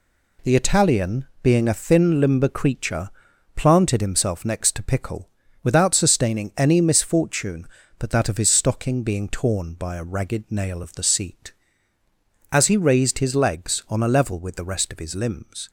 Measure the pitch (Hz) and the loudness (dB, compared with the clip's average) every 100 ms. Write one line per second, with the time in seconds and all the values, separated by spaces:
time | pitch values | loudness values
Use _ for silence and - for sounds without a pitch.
0 | _ _ _ _ 127 127 - 196 196 113 | _ _ _ _ 0 2 4 4 4 2
1 | 92 120 - - 131 120 117 110 - 165 | 0 -4 -8 -2 2 4 2 -2 2 4
2 | 175 151 139 135 135 - 147 123 - 80 | 4 4 2 2 0 0 -2 -2 -6 -8
3 | 95 - _ _ _ - 147 170 185 113 | -10 -16 _ _ _ 0 4 4 4 0
4 | 104 90 101 85 110 110 - - - 131 | 0 -2 -2 -4 -6 -2 -2 -4 -2 -4
5 | - - - _ _ _ 127 156 185 - | -4 -12 -12 _ _ _ 0 2 2 2
6 | 160 - 120 110 104 - 139 170 165 147 | 2 2 0 -2 -6 0 4 4 4 2
7 | - 165 - - 101 82 90 - _ _ | 0 -2 -2 -6 -8 -10 -14 -20 _ _
8 | 113 117 110 107 107 - 135 - - 127 | -2 0 0 0 2 2 0 -2 -4 -4
9 | 113 101 101 - 127 104 85 85 90 87 | -2 -4 -4 -2 0 -2 -4 -8 -8 -8
10 | 85 98 95 113 - 104 95 87 87 - | -6 -6 -4 -6 -4 -4 -4 -6 -10 -6
11 | - - 92 - - _ _ _ _ _ | -2 -2 -4 -12 -20 _ _ _ _ _
12 | _ _ _ _ _ 143 139 208 160 131 | _ _ _ _ _ 0 2 2 4 4
13 | 131 - 135 135 127 82 - - - 110 | 2 0 -2 0 0 -2 -6 -8 -4 -2
14 | 117 131 135 90 90 85 87 92 - - | 2 2 0 -4 -8 -8 -8 -6 -6 -8
15 | 80 90 120 76 - - - | -10 -6 -6 -6 -12 -16 -16